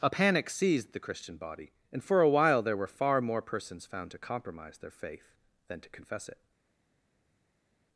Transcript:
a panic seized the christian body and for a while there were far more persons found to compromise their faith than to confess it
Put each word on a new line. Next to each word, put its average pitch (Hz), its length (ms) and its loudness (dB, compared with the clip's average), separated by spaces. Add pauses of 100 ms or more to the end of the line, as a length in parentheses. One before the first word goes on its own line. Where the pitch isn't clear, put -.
a 139 60 2
panic 185 420 2
seized 165 460 0
the - 60 -8
christian 87 380 -10
body 80 340 -12 (200)
and 131 120 -6
for 190 180 4
a 151 80 8
while 143 320 6
there 107 160 0
were 98 80 -2
far 135 340 0
more 113 220 0
persons - 460 -8
found 90 260 -10
to - 60 -14
compromise 80 600 -10
their 85 140 -14
faith - 460 -14 (320)
than 85 100 -8
to - 100 -20
confess - 380 -10
it - 180 -18 (1500)